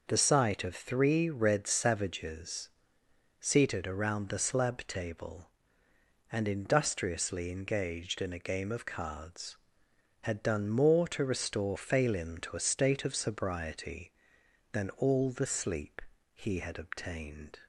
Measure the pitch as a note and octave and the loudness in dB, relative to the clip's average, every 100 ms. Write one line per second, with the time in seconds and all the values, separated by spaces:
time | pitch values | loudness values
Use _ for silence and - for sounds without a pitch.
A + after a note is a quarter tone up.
0 | - G#2+ - D3 A#2 F#2+ F#2 - - B2+ | 0 2 6 6 4 0 -4 -6 -4 4
1 | C#3 D#3+ E3 C#3 G#2+ G#2 - - A#2+ G#2+ | 4 6 2 4 4 4 2 2 4 2
2 | G2 - E2 D#2+ F2 - - _ _ _ | 0 -4 -8 -8 -10 -10 -12 _ _ _
3 | _ _ _ _ - C#3+ C#3 G2+ F2+ F#2+ | _ _ _ _ 4 6 6 2 -2 0
4 | G#2+ G#2 G2+ G2+ - B2+ B2 B2+ - F#2+ | 0 0 -2 -2 0 2 0 -2 -8 -6
5 | F2 D#2+ E2+ E2+ F2 _ _ _ _ _ | -6 -6 -10 -10 -16 _ _ _ _ _
6 | _ _ _ A#2 G#2 G2+ G2 A#2+ - - | _ _ _ -2 0 0 4 4 4 -2
7 | G2+ E2 - F#2 F2 F#2 G2 G#2+ F2+ E2+ | -2 -2 -4 -4 -4 -4 -2 -2 -2 -4
8 | E2+ - F#2+ F2 - F#2+ G2 A#2 - - | -6 -4 -4 -4 -4 -4 -2 -4 -6 -6
9 | E2 D2+ D#2+ - - - _ _ _ _ | -6 -6 -12 -12 -14 -14 _ _ _ _
10 | _ _ - G#2+ A#2 G#2 G2+ A2+ D3+ E3 | _ _ -4 -2 0 0 2 4 6 6
11 | E3+ - C3+ B2 - A2 G2 F#2+ - C3+ | 4 -2 0 0 -2 0 0 -2 2 2
12 | B2 G2 E2 E2 - E2+ - - C3+ C#3 | 4 2 -2 -8 -8 -4 -2 2 2 2
13 | C#3 - - G#2 G2 E2+ D#2+ D2+ - D#2+ | -2 -2 -4 -2 -2 -2 -4 -6 -8 -10
14 | F2 _ _ _ _ _ _ G#2+ G2 - | -12 _ _ _ _ _ _ -4 -4 0
15 | C3+ C3+ C3 B2 C3+ - - D#2+ - - | 2 4 2 0 -2 -2 -2 -2 -4 -12
16 | - _ _ - A2+ F2+ E2 - E2 - | -14 _ _ -6 -2 -2 -4 -10 -10 -10
17 | F#2 E2 D2+ D2 D2+ - | -8 -8 -8 -12 -14 -16